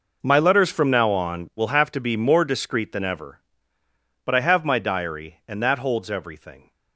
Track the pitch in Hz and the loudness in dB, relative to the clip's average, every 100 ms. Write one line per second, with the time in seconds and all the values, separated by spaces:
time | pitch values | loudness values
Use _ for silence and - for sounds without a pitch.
0 | _ _ 165 143 165 202 180 - 139 127 | _ _ 2 4 6 4 2 2 2 4
1 | 110 98 87 87 85 - 110 143 151 139 | 4 2 -2 -6 -10 -4 0 0 0 -2
2 | 120 110 117 165 151 131 - 117 107 101 | -4 -2 2 2 2 -4 -4 -4 -4 -4
3 | 95 85 71 - _ _ _ _ _ _ | -4 -6 -10 -20 _ _ _ _ _ _
4 | _ _ - 127 143 180 156 123 104 92 | _ _ -2 0 2 2 2 0 0 -4
5 | 87 78 80 _ - 104 120 135 131 117 | -4 -8 -12 _ -12 -4 -2 -2 -2 -4
6 | 101 98 82 80 - 67 _ _ _ | -4 -8 -8 -16 -18 -20 _ _ _